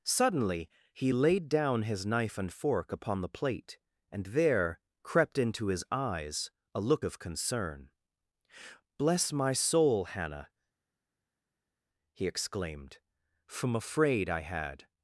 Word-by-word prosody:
Suddenly 105 - +2 0.2
he 130 0 +1
laid 155 +7 +4
down 140 -6 +2
his 105 -3 -3
knife 110 0 0
and 95 -3 -4
fork - - -1
upon 100 -2 -3
the 90 - -4
plate, - - -5 0.3
and 100 -2 -7
there 95 - +3 0.2
crept - - +3
into 115 -4 0
his 95 -2 -1
eyes 95 - -2 0.2
a - - -3
look - - +2
of - - -4
concern. 80 - -4 1.1
"Bless 165 +3 +3
my 135 -2 +1
soul, 150 - +5
Hannah!" 75 -4 -7 1.6
he - - -3
exclaimed, 75 -8 -5 0.5
"From 125 -3 -2
afraid 115 -3 +2
I 80 -1 -1
had." 75 -3 -7
105 Hz, 125 wpm, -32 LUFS, 85-135 Hz, 1.6 s, soul